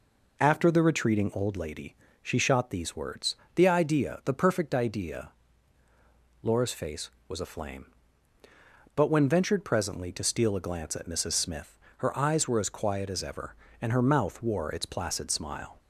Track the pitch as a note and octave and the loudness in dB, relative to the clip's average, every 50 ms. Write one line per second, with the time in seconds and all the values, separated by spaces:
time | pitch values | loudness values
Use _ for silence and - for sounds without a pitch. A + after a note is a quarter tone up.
0 | _ _ _ _ _ _ _ _ C3+ C#3+ D3+ D3+ - E3+ D#3+ E3+ D#3+ E3 D#3 - | _ _ _ _ _ _ _ _ 4 4 4 6 4 4 6 6 4 4 2 2
1 | - A#2 A2 G#2 G2+ G2 - G2+ G2 G#2+ G2 F2+ E2 D#2 D2+ - C#2+ C#2+ _ _ | 2 2 2 4 2 0 -2 -2 -4 -2 -2 -4 -6 -6 -8 -10 -12 -14 _ _
2 | - _ _ _ _ - - B2 - - C3+ B2 B2 - - F2+ E2 - - E2 | -20 _ _ _ _ -2 0 0 4 4 4 2 2 -2 -6 -6 -6 -6 -8 -8
3 | C#2 C2+ - - - - - _ - _ _ - F3 F#3 F3 F3 F3 C#3+ D#3 C#3+ | -8 -8 -8 -6 -6 -6 -6 _ -18 _ _ 4 6 6 6 4 2 2 2 0
4 | G#2 D2 - - _ - C3 - - F#3 F3+ - E3+ - - B2+ A#2+ A#2+ A2 A2 | 0 0 -4 -6 _ -4 -2 2 2 2 2 2 -2 0 0 0 0 0 -2 -4
5 | F#2 D#2 C#2 B1+ - - _ _ _ _ _ _ _ _ _ _ _ _ _ _ | -6 -6 -8 -10 -12 -14 _ _ _ _ _ _ _ _ _ _ _ _ _ _
6 | _ _ _ _ _ _ _ _ - A#2 A2+ A#2+ B2+ A#2 - - - D#2 D2+ D2 | _ _ _ _ _ _ _ _ 0 0 2 2 0 -2 -4 -8 -8 -8 -8 -10
7 | - - _ _ _ _ - - E2+ - - E2 D2+ C#2 C2 C2 B1+ - _ _ | -12 -14 _ _ _ _ -8 -8 -8 -8 -8 -10 -10 -10 -12 -14 -16 -18 _ _
8 | _ _ _ _ _ _ _ _ - - - - - - - - - - _ - | _ _ _ _ _ _ _ _ -20 -20 -20 -20 -20 -20 -20 -20 -20 -6 _ 2
9 | D3+ C3 D#3 D3+ D3 C3 D#3+ F3+ F#3 - G#3 F#3 - - - A2 G2+ G#2 F2+ F2+ | 4 6 6 4 6 6 6 4 4 2 0 -2 0 0 0 0 0 -2 -6 -6
10 | F2+ F2+ F#2 - G2 - - - A#2 A2 G2+ F#2+ E2+ F#2 F2 E2+ D#2+ - - E2+ | -8 -8 -8 -4 -4 -2 0 2 2 2 2 -2 -4 -4 -6 -6 -6 -8 -8 -8
11 | - F2 E2 - - E2+ D#2+ - - F2+ E2 D2 - - - _ _ - - _ | -8 -6 -4 -4 -4 -2 -2 -2 -2 -2 -6 -8 -10 -14 -20 _ _ -20 -10 _
12 | - C3 - B2+ C#3 D3 D#3+ D#3 - - A#2+ A2 F#2+ - - - - G#2 G2+ G2 | -4 -2 -2 0 0 0 2 0 0 2 0 0 0 -2 -4 -2 -2 0 0 -2
13 | G2 F#2+ F#2+ E2+ E2 C#2+ C2+ - - - - - - - - - - A2+ A#2+ B2+ | -4 -4 -6 -6 -6 -8 -8 -10 -10 -12 -14 -20 -20 -20 -10 -6 -4 0 2 2
14 | B2 C3 D3+ C#3+ G#2 E2 - - A#2+ A#2 G#2+ F#2 D#2 - - E2+ - - - - | 4 4 4 4 2 0 -4 -4 -4 -2 -2 -2 -2 -4 -4 -6 -8 -6 -6 -6
15 | F2+ D#2+ - - - - - - D#2+ D2+ C#2+ C#2 - - - - _ | -6 -4 -6 -6 -4 -4 -4 -4 -4 -6 -8 -10 -10 -14 -16 -20 _